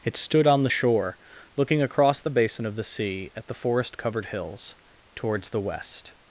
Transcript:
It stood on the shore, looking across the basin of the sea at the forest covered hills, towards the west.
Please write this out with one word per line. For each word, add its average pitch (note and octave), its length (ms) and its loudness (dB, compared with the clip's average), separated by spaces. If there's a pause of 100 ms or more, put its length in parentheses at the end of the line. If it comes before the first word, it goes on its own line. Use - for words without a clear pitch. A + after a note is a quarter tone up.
It - 140 -2
stood D#3 300 4
on C#3+ 160 6
the C3 60 2
shore, A2 500 2 (400)
looking D3 240 2
across C#3 400 4
the - 100 -4
basin A#2+ 360 2
of G#2 100 -4
the G#2+ 80 -4
sea F#2+ 520 -4
at A2 120 -12
the - 60 -10
forest A#2+ 440 -2
covered A2 300 -4
hills, F#2 480 -8 (400)
towards G#2+ 340 -4
the A2 100 -4
west. - 520 -8 (200)